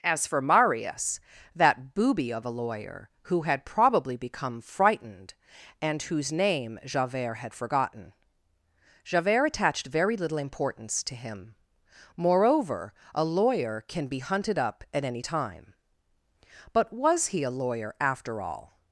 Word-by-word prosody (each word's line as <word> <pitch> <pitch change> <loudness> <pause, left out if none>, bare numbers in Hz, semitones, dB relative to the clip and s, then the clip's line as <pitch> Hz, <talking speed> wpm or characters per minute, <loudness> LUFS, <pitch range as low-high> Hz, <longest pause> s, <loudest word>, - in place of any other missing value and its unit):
As 165 -3 +3
for 140 -3 0
Marius, 135 - +4 0.3
"that 130 +2 +4
booby 210 - +1
of 115 0 -6
a 120 -1 -6
lawyer," 120 +3 -8
who 175 -2 0
had 140 -3 0
probably 215 - +4
become 125 0 -7
frightened, 115 - 0 0.5
and 155 -1 -1
whose 155 -3 -2
name 155 - 0
Javert 130 -3 -2
had - - -10
forgotten, - - -2 0.9
Javert 205 - +3
attached 170 - 0
very 185 - +2
little 160 -5 -3
importance 135 -5 -3
to 130 - -6
him. 110 -3 -13 0.6
Moreover, 205 - +3 0.2
a 155 +1 +1
lawyer 175 - +1
can 145 +5 -6
be 135 0 -5
hunted 195 +8 -2
up - - -2
at 145 -1 -1
any 120 -2 -5
time. - - -5 1.0
But 225 -2 +2
was 320 +6 +3
he 185 -6 -3
a 130 - -1
lawyer 120 -4 -4
after 130 -5 -1
all? - - -10
140 Hz, 135 wpm, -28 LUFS, 120-185 Hz, 1.0 s, Marius